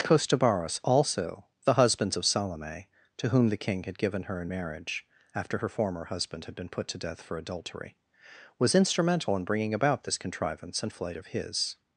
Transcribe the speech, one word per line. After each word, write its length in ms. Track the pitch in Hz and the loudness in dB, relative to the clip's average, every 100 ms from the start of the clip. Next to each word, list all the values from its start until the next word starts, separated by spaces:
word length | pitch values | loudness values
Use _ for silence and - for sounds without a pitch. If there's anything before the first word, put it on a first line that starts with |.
Costobarus 760 | - 156 - 135 127 95 80 - | 6 4 6 4 4 2 -2 -4
also, 600 | - 131 151 - 85 87 _ _ | 4 4 4 0 -4 -8 _ _
the 100 | - | 2
husbands 420 | 139 120 - 101 90 | 6 4 4 0 0
of 80 | |
Salome, 640 | - 104 101 80 78 80 - _ _ - | 0 0 -2 -6 -8 -10 -14 _ _ -4
to 120 | 127 | 2
whom 200 | 127 113 | 4 4
the 80 | 104 | 2
king 260 | - 95 | -2 -4
had 140 | 90 92 | -4 -2
given 260 | 101 101 | -2 -2
her 180 | - 90 | -4 -6
in 80 | 87 | -4
marriage, 580 | 92 85 78 - - _ _ _ | -4 -6 -6 -8 -8 _ _ _
after 240 | 107 90 107 | -8 -4 -4
her 100 | 104 | -4
former 380 | - 104 87 82 | -2 -2 -2 -6
husband 380 | 92 - 82 | -6 -6 -8
had 120 | 85 92 | -10 -10
been 120 | 87 | -8
put 200 | - - | -6 -6
to 100 | 90 | -6
death 240 | 82 82 | -8 -8
for 160 | - 82 | -8 -8
adultery, 580 | 82 90 - - - _ _ _ - - - _ | -6 -10 -10 -12 -14 _ _ _ -20 -20 -20 _
was 180 | 120 185 | 4 6
instrumental 600 | 190 - 170 175 - 98 | 4 4 2 2 0 -2
in 80 | |
bringing 300 | 90 107 107 | 0 -2 0
about 300 | 107 143 131 | 2 2 2
this 140 | - - | -2 -6
contrivance 640 | 92 - 80 80 85 - | -6 -4 -4 -4 -8 -6
and 80 | 107 | -6
flight 240 | - 87 85 | -6 -8 -8
of 120 | - | -6
his. 500 | 110 85 - - - _ | -6 -6 -6 -6 -8 _